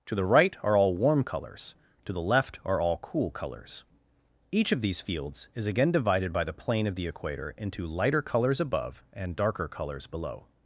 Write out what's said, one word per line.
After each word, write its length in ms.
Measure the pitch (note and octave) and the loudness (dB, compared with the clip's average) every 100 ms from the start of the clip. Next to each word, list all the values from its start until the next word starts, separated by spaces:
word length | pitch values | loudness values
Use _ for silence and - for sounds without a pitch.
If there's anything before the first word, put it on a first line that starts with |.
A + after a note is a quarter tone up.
| - | -4
To 80 | |
the 100 | G#2 | -2
right 300 | F#2 B2+ F#3 - | 6 6 6 0
are 120 | G#2 | 2
all 200 | G#2 G2 | 6 4
warm 280 | F2+ B2+ D3+ | 4 2 2
colors, 520 | - D2+ C2 - - - _ _ | 0 -4 -6 -14 -16 -18 _ _
to 80 | - | -6
the 80 | F2 | -4
left 380 | E2+ B2+ - - | 2 2 2 -8
are 160 | - F2+ | -2 2
all 160 | E2+ E2 | 2 0
cool 340 | - E3 F#2 | -2 -2 -2
colors. 520 | - C#2+ A#1 - - - _ _ _ _ _ _ | -2 -8 -8 -14 -16 -18 _ _ _ _ _ _
Each 200 | G#3 G#3+ | 0 2
of 100 | D3+ | 0
these 180 | G#2+ F2 | 0 -2
fields 480 | - E2 C#2+ - - | -2 -4 -4 -8 -10
is 120 | A#2+ G#2 | -4 -2
again 240 | G2+ D#3 | 2 2
divided 420 | E3+ G#2+ F#2+ F#2 | 2 2 2 2
by 100 | F2 | 0
the 80 | D#2+ | -2
plane 340 | D#2+ - A2+ | -4 -2 0
of 100 | G#2+ | 0
the 120 | F#2 E2+ | -2 -6
equator 460 | - D#2+ C2+ D2 - | -4 -6 -6 -8 -6
into 300 | G#2 - E2 | -8 -6 -6
lighter 340 | E2 A2 D3+ | 0 0 0
colors 380 | - A#2+ B2+ C3+ | 0 0 2 0
above 440 | D3 D2+ B1 - _ | 0 -2 -4 -12 _
and 220 | G2+ F#2 | -8 -6
darker 340 | E2 G#2 G#2 D#2+ | 0 0 0 -6
colors 380 | - D2 C#2 - | -4 -6 -6 -8
below. 400 | E2 D#2 G#1+ - _ | -6 -6 -8 -16 _